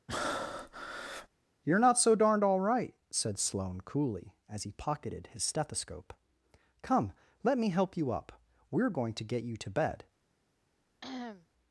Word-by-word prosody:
"You're - - +4
not 245 0 +7
so 230 -2 +9
darned 215 -1 +5
all 190 -1 +5
right," 225 +3 +1 0.2
said 105 -3 0
Sloane 95 -3 -1
coolly, 105 -4 -4
as 105 -1 -7
he 100 - -10
pocketed 150 +6 -6
his - - -5
stethoscope. - - -3 0.7
"Come, 95 - +1 0.3
let 250 +5 +3
me 225 -4 +1
help 190 +1 0
you 155 -7 -1
up. 105 - -7 0.3
We're 260 +3 +2
going 115 - -3
to 115 - -7
get 120 +1 -4
you 120 -2 -7
to 100 - -10
bed." - - -1
145 Hz, 140 wpm, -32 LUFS, -, 0.7 s, so